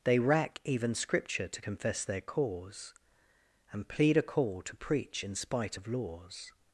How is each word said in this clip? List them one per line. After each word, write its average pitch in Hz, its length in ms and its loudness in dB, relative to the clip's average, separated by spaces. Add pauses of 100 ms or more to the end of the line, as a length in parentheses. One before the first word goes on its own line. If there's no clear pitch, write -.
They 123 140 6
rack 143 480 4
even 117 300 2
Scripture - 520 -2
to - 140 -10
confess - 460 -4
their 95 160 -2
cause, 98 720 -4 (800)
And 104 160 -6
plead 151 280 6
a 151 60 6
call 101 400 0
to - 140 -12
preach - 480 -2
in 98 120 -6
spite 110 440 -4
of 98 100 -12
laws. 92 640 -6 (220)